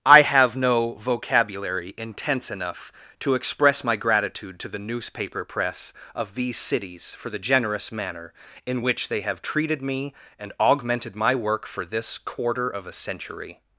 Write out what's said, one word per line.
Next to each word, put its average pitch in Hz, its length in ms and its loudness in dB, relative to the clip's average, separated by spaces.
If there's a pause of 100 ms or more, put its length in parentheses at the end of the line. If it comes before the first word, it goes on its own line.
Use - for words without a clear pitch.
"I 147 180 12
have 135 320 4
no 120 400 2
vocabulary 101 1000 0
intense 120 540 -4
enough 92 420 -8 (280)
to 135 160 0
express 139 480 2
my 117 120 2
gratitude 104 680 0
to 113 80 -8
the 101 100 -6
newspaper 107 680 -6
press - 480 -4 (220)
of 98 180 -4
these 127 240 -2
cities 95 560 -6
for - 160 -12
the 104 80 -6
generous 107 540 0
manner 87 420 -8 (320)
in 127 160 -2
which 123 300 -2
they 110 120 0
have 98 200 -4
treated 151 400 -2
me 135 320 -4 (240)
and 101 200 -10
augmented 120 600 2
my 117 180 4
work 107 300 0
for - 180 -8
this 110 340 -4
quarter 123 520 -4
of 98 160 -8
a 87 80 -12
century. 85 680 -10 (180)